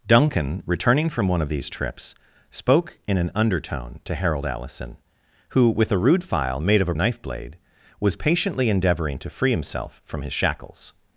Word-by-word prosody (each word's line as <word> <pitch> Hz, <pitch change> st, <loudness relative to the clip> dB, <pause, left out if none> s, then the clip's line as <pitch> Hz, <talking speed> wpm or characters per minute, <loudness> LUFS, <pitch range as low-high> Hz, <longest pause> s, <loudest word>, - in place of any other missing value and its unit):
Duncan, 115 Hz, -, +4 dB
returning 125 Hz, -, +3 dB
from 100 Hz, -, -1 dB
one 90 Hz, -2 st, +1 dB
of 75 Hz, -, -2 dB
these 75 Hz, -3 st, -2 dB
trips, -, -, -6 dB, 0.3 s
spoke 160 Hz, +7 st, +1 dB
in 100 Hz, -2 st, +1 dB
an 85 Hz, -1 st, -1 dB
undertone 90 Hz, -, -2 dB
to -, -, -4 dB
Harold 80 Hz, -5 st, -1 dB
Allison, 60 Hz, -2 st, -6 dB, 0.5 s
who 125 Hz, -3 st, +5 dB
with 110 Hz, -1 st, +1 dB
a 100 Hz, -, +4 dB
rude 155 Hz, -, +4 dB
file 65 Hz, -, -2 dB
made 100 Hz, +6 st, +4 dB
of 90 Hz, -, 0 dB
a 85 Hz, -, -1 dB
knife 115 Hz, +6 st, 0 dB
blade, 80 Hz, -7 st, -9 dB, 0.4 s
was 100 Hz, -2 st, +1 dB
patiently 155 Hz, -, +1 dB
endeavoring 85 Hz, -8 st, +1 dB
to -, -, -8 dB
free -, -, +1 dB
himself -, -, -4 dB
from -, -, -7 dB
his -, -, -6 dB
shackles. -, -, -2 dB
95 Hz, 175 wpm, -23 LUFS, 75-120 Hz, 0.5 s, who